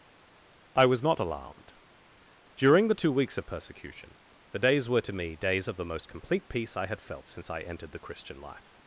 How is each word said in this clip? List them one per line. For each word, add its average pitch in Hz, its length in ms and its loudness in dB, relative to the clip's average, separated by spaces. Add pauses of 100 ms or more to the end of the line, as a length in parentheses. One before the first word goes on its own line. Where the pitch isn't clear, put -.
(720)
I 131 120 8
was 127 180 4
not 160 160 2
alarmed. 76 540 -6 (800)
During 160 320 6
the 214 80 4
two 160 160 2
weeks 131 260 0
of 95 120 -6
persecution, - 680 -12 (380)
the 104 80 -4
days 131 280 4
were 120 140 4
to - 100 -8
me 85 240 -6
days 95 320 0
of 98 100 -6
the 87 80 -4
most 82 220 -6
complete - 400 -4
peace 113 300 -6
I 95 80 -2
had 104 160 -8
felt 71 260 -12
since - 240 -12
I 82 120 -6
entered 82 300 -10
the 82 80 -12
Christian - 420 -14
life. - 340 -18 (100)